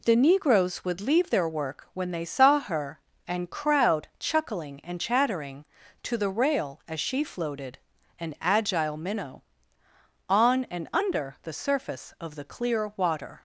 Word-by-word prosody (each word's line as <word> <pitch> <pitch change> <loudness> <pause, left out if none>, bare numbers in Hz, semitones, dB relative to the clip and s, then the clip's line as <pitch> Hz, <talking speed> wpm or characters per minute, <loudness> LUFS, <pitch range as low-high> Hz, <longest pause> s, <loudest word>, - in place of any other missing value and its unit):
The 230 - +6
negroes 245 - +4
would 180 -1 -3
leave 310 - +3
their 175 -3 +2
work 150 -4 -5
when 185 -1 -3
they 170 -1 -4
saw 275 +9 +6
her, 155 - -5 0.3
and 175 0 -3
crowd, 280 - +2
chuckling 175 - -2
and 175 +1 -7
chattering, 170 - 0 0.4
to 235 - -2
the 205 -2 0
rail 225 - 0
as 160 -1 -6
she 260 - 0
floated, 145 - -6 0.4
an 165 -2 -5
agile 175 -5 +2
minnow, 180 -3 -6 0.8
on 240 +6 +4
and 175 -2 -5
under 150 - -1
the 160 - -8
surface 280 - -3
of 165 -4 -9
the 145 - -8
clear 220 +5 -2
water. 165 -6 -2
180 Hz, 145 wpm, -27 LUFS, 155-245 Hz, 0.8 s, The